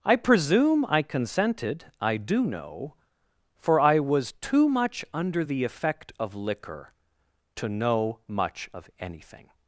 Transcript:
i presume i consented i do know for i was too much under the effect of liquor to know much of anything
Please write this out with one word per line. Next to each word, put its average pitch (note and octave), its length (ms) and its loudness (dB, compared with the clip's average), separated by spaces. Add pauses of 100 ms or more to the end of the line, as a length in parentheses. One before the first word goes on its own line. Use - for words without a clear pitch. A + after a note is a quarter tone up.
i A3 120 4
presume B3 720 4
i D3+ 140 2
consented D3+ 800 -2 (140)
i A2 180 0
do F3 260 -2
know F2+ 520 -8 (600)
for D#3+ 240 2
i D3+ 200 6
was C#3 320 0
too D4 360 2
much B3 460 -2
under E3+ 300 -2
the C#3 240 -2
effect - 540 -4
of G#2 160 -6
liquor G2+ 580 -6 (640)
to A2+ 140 -6
know A2 580 -2
much G2+ 480 -4
of F2+ 240 -16
anything - 520 -14 (180)